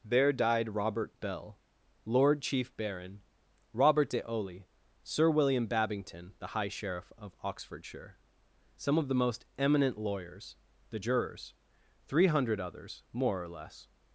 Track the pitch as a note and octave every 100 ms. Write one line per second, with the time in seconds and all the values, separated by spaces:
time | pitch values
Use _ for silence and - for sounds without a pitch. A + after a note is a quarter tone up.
0 | A2 A#2+ C#3 C3 A#2 A#2 A2+ G#2 G#2+ G#2+
1 | G#2 _ G2+ F2 G2+ - _ _ _ _
2 | - B2 C#3 D3 - C3 B2 - G#2+ F#2
3 | F#2 G2+ _ _ _ _ _ A2 C#3+ D3+
4 | C#3+ A#2+ - A2+ G2 F2+ - _ _ _
5 | - - E3 D3+ C#3 C3 A2 A2+ A2 G2+
6 | G2 F2 F2+ - F2+ A2 G2+ - G2+ F2
7 | - - G#2 _ G2 F#2 - E2+ E2 C#2+
8 | F#2+ - _ _ _ _ _ _ - D#3
9 | C#3 B2+ B2 A#2 - - C#3 D3 C3+ G#2
10 | G#2 G2+ F2 F2+ - - _ _ _ A2
11 | G#2 B2+ F#2 F2+ - _ _ _ _ _
12 | - C#3 F#3 D3+ B2 G2+ F#2 - F#2+ -
13 | _ A#2+ B2+ F#2+ F2 E2 D2+ - - _
14 | _